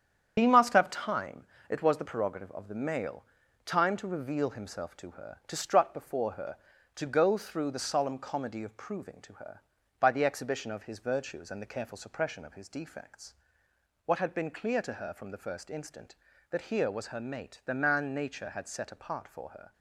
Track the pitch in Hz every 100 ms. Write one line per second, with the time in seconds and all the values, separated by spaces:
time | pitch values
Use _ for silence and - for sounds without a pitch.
0 | _ _ _ - 240 254 233 190 185 -
1 | - 165 95 - - - - - 160 147
2 | - 120 101 92 95 - 98 104 147 151
3 | 87 - _ _ _ _ - 180 175 202
4 | 196 175 127 151 139 110 98 - 85 -
5 | 90 - 53 - - 160 - 190 156 143
6 | - 135 110 - 78 - - _ _ -
7 | 147 143 180 208 - 165 147 127 - 151
8 | 139 131 - 147 127 110 107 - - 202
9 | - - - 101 - - _ _ _ _
10 | 127 127 143 - 131 135 117 107 - 107
11 | 120 135 135 76 85 98 104 127 113 101
12 | - - 160 - 76 - 101 139 160 -
13 | - - - _ _ _ _ _ _ _
14 | - 170 180 - 160 - 220 247 - 107
15 | 87 87 101 98 107 87 - 156 147 -
16 | - - _ _ _ 170 - 220 127 104
17 | - 117 123 135 90 - - 131 147 147
18 | 143 139 143 - - 104 - - 113 -
19 | - 147 - - - - - _